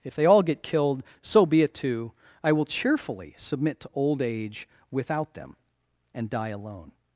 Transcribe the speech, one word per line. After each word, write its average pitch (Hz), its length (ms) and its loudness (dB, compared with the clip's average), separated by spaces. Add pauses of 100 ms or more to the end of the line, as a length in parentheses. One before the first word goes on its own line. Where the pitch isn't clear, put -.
If - 120 -12
they 151 100 2
all 196 160 8
get 160 220 -2
killed, 143 400 0 (180)
so 208 240 6
be 160 160 6
it; 151 120 2
too 117 400 -6 (300)
I 156 80 2
will 151 140 2
cheerfully 127 720 -4
submit 147 440 -4
to - 120 -16
old 139 280 0
age 110 460 -6 (220)
without 151 440 -6
them, 67 220 -16 (580)
and 113 160 -8
die 110 200 -6
alone." 104 420 -14 (240)